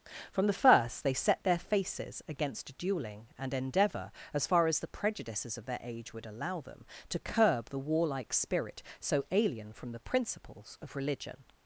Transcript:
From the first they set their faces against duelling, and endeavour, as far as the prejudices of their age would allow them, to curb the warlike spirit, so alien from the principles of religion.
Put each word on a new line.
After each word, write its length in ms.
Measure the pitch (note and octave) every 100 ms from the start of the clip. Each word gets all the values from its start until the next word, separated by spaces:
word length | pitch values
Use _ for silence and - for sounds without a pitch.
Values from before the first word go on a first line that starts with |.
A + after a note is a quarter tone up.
| - - -
From 160 | - G3+
the 60 |
first 500 | G3 C4+ E3 A#2 -
they 100 | C#3
set 300 | C3+ - F#3+
their 160 | - E3+
faces 600 | - G#3 F#3 - - - -
against 500 | D3 C#3+ G#3 - -
duelling, 500 | F3+ F#3 A2 G#2 A2+ -
and 160 | C3+
endeavour, 580 | C3 C3 F3+ G3+ G#2 F#2 - -
as 140 | D3 -
far 200 | F3 D#3+
as 120 | D#3+
the 80 | -
prejudices 720 | - G#3 G#3+ B2+ G#2 A#2+ G#2+
of 80 |
their 140 | A#2 B2
age 300 | B2 A#2 A2+
would 120 | A2+
allow 360 | A2 G#2+ D3+ F#3
them, 240 | - - - - -
to 100 | -
curb 500 | - - G#3+ B2 -
the 100 | C#3
warlike 540 | C#3 D#3+ E3 C3+ A#2
spirit, 480 | - - F3 A2 - - -
so 260 | - C#3+ -
alien 420 | F#3+ A3+ A2+ G#2+
from 180 | - -
the 80 | A#2
principles 760 | - B3+ A#3 - - - - -
of 140 | C#3+
religion. 480 | C#3+ C#3 C#3 - - - _